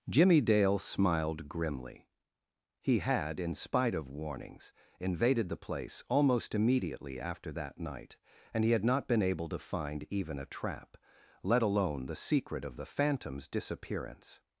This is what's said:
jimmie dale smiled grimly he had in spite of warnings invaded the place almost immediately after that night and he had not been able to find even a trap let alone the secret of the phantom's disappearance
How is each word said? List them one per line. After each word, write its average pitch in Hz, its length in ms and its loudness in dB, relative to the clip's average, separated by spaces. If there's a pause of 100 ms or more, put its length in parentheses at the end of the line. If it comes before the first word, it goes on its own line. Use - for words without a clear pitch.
jimmie 160 320 6
dale 101 380 4
smiled 80 680 2
grimly 71 600 -4 (760)
he 123 180 2
had 82 400 0
in 85 140 -2
spite 123 400 0
of 76 160 -4
warnings 67 640 -8 (260)
invaded 95 500 2
the 85 80 -4
place 69 520 -8
almost 127 460 2
immediately 90 640 0
after 82 320 -6
that 73 280 -6
night 69 380 -8 (360)
and 110 100 2
he 110 80 4
had 107 120 2
not 127 240 0
been 113 140 4
able 87 280 0
to 82 100 -4
find 76 500 -4
even 80 300 -2
a 69 60 -6
trap - 520 -8 (460)
let 113 180 4
alone 95 440 2
the 78 100 -4
secret 76 500 -2
of 65 100 -8
the 67 100 -8
phantom's 127 640 -2
disappearance - 920 -6 (180)